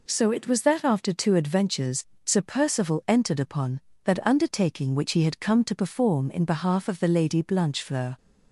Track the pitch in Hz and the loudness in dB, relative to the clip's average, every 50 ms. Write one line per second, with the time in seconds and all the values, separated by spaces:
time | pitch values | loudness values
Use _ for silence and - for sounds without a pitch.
0 | _ - - - 233 208 233 - - 233 254 226 - 294 311 320 - 277 226 196 | _ -6 -2 0 0 0 0 -2 -2 -2 -2 2 2 2 2 2 2 0 0 2
1 | - 202 175 - - 214 190 175 151 147 151 190 202 185 - - 135 127 127 - | 0 -4 -4 0 2 2 2 2 2 2 0 0 0 0 -2 -2 -4 -4 -4 -6
2 | - - - _ _ - - 208 180 - - 254 294 302 - - 190 156 160 156 | -8 -12 -20 _ _ 0 0 0 0 0 -2 0 0 0 0 -2 0 0 -2 -2
3 | _ - 220 247 233 - 139 135 135 _ - 147 135 127 127 135 _ - - _ | _ 2 2 2 2 0 -2 -2 -2 _ -4 -4 -4 -4 -6 -8 _ -18 -20 _
4 | _ - 185 - - 220 262 294 330 320 - - 196 156 _ - 143 131 135 139 | _ 0 0 2 2 2 2 2 2 0 0 0 0 0 _ -2 -2 0 0 0
5 | 147 - - 170 160 160 143 _ - - 220 233 226 - 202 - 196 - - - | -2 0 2 2 2 2 0 _ -2 2 2 2 2 0 -2 -4 -4 -4 -2 0
6 | 254 226 170 139 135 139 - 180 170 - 165 156 165 185 180 190 - - 185 - | 2 2 2 0 0 -2 -2 -2 0 0 -2 -2 0 0 0 0 -2 -4 -4 0
7 | 185 170 170 170 160 151 - 165 165 - 190 190 175 151 139 - - - 139 127 | 0 2 2 2 2 2 0 -2 0 0 0 0 0 0 -2 -6 -8 -6 -4 -4
8 | 127 123 127 _ _ _ _ _ _ _ | -4 -6 -8 _ _ _ _ _ _ _